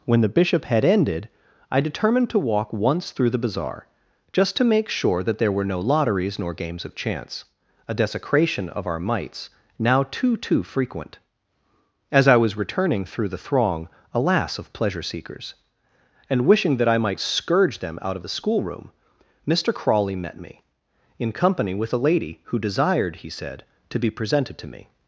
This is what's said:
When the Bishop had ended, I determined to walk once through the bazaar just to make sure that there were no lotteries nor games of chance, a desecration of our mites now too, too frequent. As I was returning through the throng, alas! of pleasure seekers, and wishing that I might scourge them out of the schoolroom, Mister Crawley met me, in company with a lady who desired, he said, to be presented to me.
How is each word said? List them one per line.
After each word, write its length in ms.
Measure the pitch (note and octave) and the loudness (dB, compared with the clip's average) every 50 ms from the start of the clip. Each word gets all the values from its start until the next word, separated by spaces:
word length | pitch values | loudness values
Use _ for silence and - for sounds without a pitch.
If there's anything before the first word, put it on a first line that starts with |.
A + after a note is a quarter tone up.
| _ | _
When 160 | - A#2 A#2 | 4 4 4
the 80 | A2+ G2+ | 4 4
Bishop 360 | - E3+ F3+ - - E3 - | 4 2 4 4 2 -2 0
had 180 | - B2 A2+ A#2 | 2 2 2 4
ended, 460 | - - C#3 - G#2 D#2+ E2 G#2+ - _ _ _ _ _ _ _ _ | 4 4 4 2 2 0 -4 -6 -10 _ _ _ _ _ _ _ _
I 100 | C3+ C#3 | 0 0
determined 500 | C#3+ D#3 - - - G#3+ A#3+ B3+ B3 - | 0 0 -2 0 0 2 4 2 2 2
to 80 | - G3+ | 0 0
walk 340 | D#3 A#2+ G#2+ G#2 A2 - - | 2 2 0 0 0 -2 -2
once 380 | G#2 G#2 B2+ D3+ F3+ - - | 0 2 2 2 2 -2 -6
through 180 | - - B2+ A#2+ | -2 0 2 2
the 80 | A2+ | 2
bazaar 500 | A#2+ A2+ A2+ F#2+ F#2+ D#2 B1 - - - _ _ _ _ _ _ _ _ _ - | 0 -2 -2 -2 -2 -4 -4 -6 -10 -16 _ _ _ _ _ _ _ _ _ 0
just 220 | - F#3+ - - | 0 0 0 2
to 80 | - B3+ | 0 2
make 260 | A#3 G#3+ G#3+ G#3+ - | 4 4 2 0 -2
sure 340 | - - - A2+ F#2 F2+ F#2 | -6 0 0 2 2 2 0
that 140 | A2+ G#2+ | -2 0
there 140 | - A#2 G#2 | 2 0 2
were 140 | G2 G2+ G2 | 2 0 0
no 140 | G2 F#2+ F2+ | 0 -2 -2
lotteries 600 | F#2 A#2 D3 D#3 D3 B2 G2+ F#2 F2+ G2 G2 - | 0 0 2 2 2 2 2 0 0 -2 -2 -4
nor 140 | F#2+ F2 E2+ | -4 -4 -4
games 320 | - E2+ E2 E2+ F2 - | -6 -6 -6 -6 -8 -10
of 100 | F2 _ | -12 _
chance, 500 | - - A#2 F#2+ C#2+ A#1 - - - - _ _ _ _ _ _ _ _ | -6 -4 -4 -4 -4 -6 -10 -14 -16 -16 _ _ _ _ _ _ _ _
a 60 | - A2+ | -6 0
desecration 760 | G#2 A2 - - G#2+ - - - D3 E3 D#3+ - - F#2+ F2 | 0 0 0 -2 -8 -2 2 2 2 2 2 0 -4 -6 -6
of 180 | - - F#2 | -6 -6 -4
our 120 | F#2+ E2 E2 | -4 -4 -2
mites 500 | E2+ G#2+ A#2+ G2 D2+ - - - - - _ _ _ _ _ | -2 -2 -2 -2 -4 -6 -12 -16 -18 -18 _ _ _ _ _
now 260 | - A2 A#2 B2+ C3+ C3+ | 0 2 4 4 4 2
too, 340 | - - - - B3 A#3 | 0 -4 -2 0 0 0
too 260 | - - - F3 A#2 F2 | -2 0 0 0 0 0
frequent. 540 | - - C3+ C3 - - E2+ D2+ - - - _ _ _ _ _ _ _ _ _ _ _ _ _ _ _ _ _ _ | -2 -4 -4 -4 -4 -6 -10 -10 -10 -16 -20 _ _ _ _ _ _ _ _ _ _ _ _ _ _ _ _ _ _
As 160 | C#3+ C#3 C3 | 4 6 8
I 100 | C#3 B2+ | 8 6
was 200 | A#2 A#2 A2 G2+ | 6 6 2 0
returning 480 | G#2+ G#2 - - - F#3+ F3+ B2 G2 F#2+ | -4 -6 -4 -2 -2 0 0 0 0 -2
through 240 | - - - A2 F#2+ | -4 -4 -4 -4 -2
the 80 | F2 | -4
throng, 520 | - - - D3 C3 A#2 G2 E2+ D#2+ E2 - _ _ _ _ - | -8 -6 0 0 2 2 2 0 -2 -6 -10 _ _ _ _ -2
alas! 440 | A#2+ C3 F3 F#3+ D#3+ E2+ D#2 - | -2 0 2 0 0 0 -2 -6
of 160 | - F2+ _ - | -12 -12 _ -6
pleasure 280 | - A#2 G#2 F#2 E2+ | -2 -2 -2 -2 -4
seekers, 520 | - - - E2+ - - - - - - - _ _ _ _ _ _ _ _ _ _ _ _ _ _ _ | -8 -8 -10 -10 -10 -12 -14 -14 -14 -16 -18 _ _ _ _ _ _ _ _ _ _ _ _ _ _ _
and 180 | C3+ B2 B2 | 0 2 6
wishing 300 | D#3 G#3+ F#3+ - E3+ C3+ | 6 4 4 4 0 2
that 120 | A#2 A#2+ A#2 | 2 4 4
I 80 | A2+ | 4
might 220 | A#2 A2+ G#2 F#2+ - | 4 2 0 -2 -4
scourge 600 | - - - - - - E3 F#3+ G3 D3+ A2 - | -4 -4 -4 -6 -2 0 2 2 2 2 0 -6
them 200 | - E2+ D#2+ - | -8 -8 -8 -6
out 140 | - F#2+ F#2+ | -6 -6 -6
of 80 | F#2 | -6
the 140 | - G2 - | -8 -8 -10
schoolroom, 560 | - - G#3+ A#3 G3+ A2 E2+ D#2+ - - - _ _ _ _ _ _ _ _ _ _ _ | -4 -2 -2 -2 0 -2 -4 -8 -8 -12 -18 _ _ _ _ _ _ _ _ _ _ _
Mister 260 | D3 D#3+ F3 - - | 0 0 0 0 -2
Crawley 440 | - - - C3+ A2 G#2+ G2+ G2 G2 | -4 0 2 2 4 4 2 0 -2
met 240 | F#2 F2 - F#2+ F#2+ | -4 -6 -8 -10 -12
me, 240 | F2 - - _ _ _ _ _ _ _ _ _ _ _ _ _ | -16 -16 -18 _ _ _ _ _ _ _ _ _ _ _ _ _
in 120 | B2+ A2+ | -4 -4
company 440 | A2 - F3 F#3+ G3 - A2+ F#2+ F#2 | -2 2 2 2 2 2 -2 -2 -2
with 180 | G2+ A2 A2 - | -4 -2 -2 -2
a 100 | A#2+ B2+ | 0 2
lady 380 | D3+ F3 F3 E2 D#2 E2+ _ _ | 2 2 0 -2 -6 -10 _ _
who 120 | - - | -6 -4
desired, 600 | A2+ G#2 G#2 F#2+ B2+ C#3+ F3 F#3+ C#3 G2+ F2 D#2+ | -2 -2 -2 0 0 0 2 2 0 0 -2 -4
he 120 | - - D#2+ | -8 -14 -14
said, 340 | - - E2+ C#2 C2+ C2 - _ _ _ _ _ | -12 -10 -10 -10 -10 -12 -16 _ _ _ _ _
to 80 | - A2+ | -2 0
be 100 | A2+ A2 | 0 0
presented 480 | G#2+ - A2+ G#2+ D3 D3 C3 - D#2 - | -2 -2 -2 0 0 0 0 -2 -8 -14
to 80 | - | -14
me. 220 | D2 A#1+ G1+ - _ _ _ _ | -14 -14 -16 -20 _ _ _ _